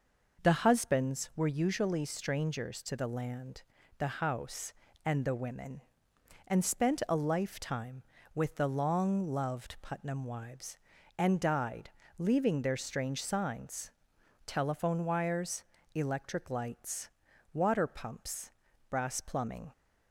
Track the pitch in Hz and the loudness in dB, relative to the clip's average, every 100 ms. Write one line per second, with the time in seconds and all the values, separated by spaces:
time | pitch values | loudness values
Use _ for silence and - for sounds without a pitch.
0 | _ _ _ - 175 160 220 240 - 135 | _ _ _ 2 4 6 6 6 4 2
1 | 131 135 - - 156 139 175 190 202 170 | 2 -2 -6 0 0 2 0 2 0 0
2 | 147 - - 139 156 143 117 123 - 131 | -2 -6 -2 0 0 -2 -6 -8 -8 -4
3 | 123 123 123 123 131 - - _ _ - | -2 -2 -4 -6 -8 -14 -18 _ _ -4
4 | 143 - 160 123 139 - - - - _ | -4 0 -2 -2 -6 -10 -12 -14 -20 _
5 | 165 147 131 123 123 131 131 127 _ _ | 0 0 0 -2 -4 -6 -10 -12 _ _
6 | _ _ _ - - 190 - - 240 294 | _ _ _ -20 2 2 2 2 2 2
7 | - 160 151 165 196 - - 123 120 131 | 2 2 2 2 0 -6 -6 -4 -4 -12
8 | - - - 151 156 - 143 135 143 175 | -18 -20 -8 -2 -2 2 2 2 2 4
9 | 190 196 180 135 135 123 - - - - | 4 2 0 0 0 -2 -8 -16 -10 -8
10 | 143 135 127 117 113 131 - - _ - | -4 -4 -4 -6 -8 -12 -14 -14 _ -20
11 | - - 180 185 160 151 120 117 - - | -16 2 4 4 4 2 0 -4 -14 -20
12 | - - 175 269 262 147 131 131 - 139 | -20 -2 2 4 4 2 2 0 -2 -2
13 | 131 135 - 196 175 120 131 - - _ | -2 -4 -2 -2 -2 -4 -10 -12 -12 _
14 | _ _ _ _ - - 143 151 170 170 | _ _ _ _ -6 -2 0 0 0 0
15 | 170 170 170 170 175 - _ _ _ 156 | 0 0 2 0 -2 -8 _ _ _ -2
16 | 139 135 - 175 - 123 120 117 - - | 0 -2 -2 -6 -2 -4 -4 -8 -8 -8
17 | - _ _ - _ 151 190 220 156 - | -10 _ _ -20 _ 0 2 2 0 -2
18 | 117 - - - - _ _ _ _ 131 | -10 -10 -10 -10 -10 _ _ _ _ -2
19 | 127 - - 143 117 123 139 - _ _ | -2 -4 -4 -2 -2 -6 -14 -18 _ _
20 | _ | _